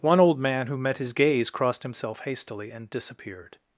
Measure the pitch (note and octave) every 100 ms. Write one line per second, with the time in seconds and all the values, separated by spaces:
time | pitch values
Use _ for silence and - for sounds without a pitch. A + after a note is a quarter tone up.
0 | D3+ F3+ F3 D3 C3+ C3 B2 C3+ C3 C3+
1 | B2 A#2+ C#3+ C3 A2+ - B2+ - B2+ A#2
2 | A2+ A2 C#3+ C3 - G#2 G#2+ A2+ A2 B2+
3 | - B2 G#2+ F#2 E2 - _